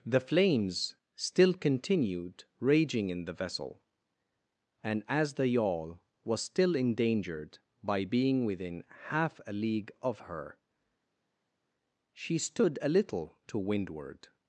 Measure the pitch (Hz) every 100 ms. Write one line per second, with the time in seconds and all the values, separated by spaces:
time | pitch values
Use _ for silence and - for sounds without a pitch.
0 | - 127 127 160 196 131 98 87 - _
1 | _ - - - 185 185 151 131 - 185
2 | 110 87 87 - - _ 123 156 156 120
3 | 98 87 87 85 90 - 67 - _ _
4 | _ _ _ _ _ _ _ _ 110 107
5 | 107 143 151 135 131 120 104 85 80 82
6 | _ _ 107 110 - - 185 160 127 110
7 | 117 110 87 78 78 - _ _ 104 101
8 | 95 123 131 131 113 90 87 85 - -
9 | - 156 160 - - 104 110 107 101 -
10 | 107 101 - 82 71 - _ _ _ _
11 | _ _ _ _ _ _ _ _ _ _
12 | _ - - 160 - - 185 139 147 175
13 | 214 90 78 _ - 110 95 104 90 78
14 | 69 - - _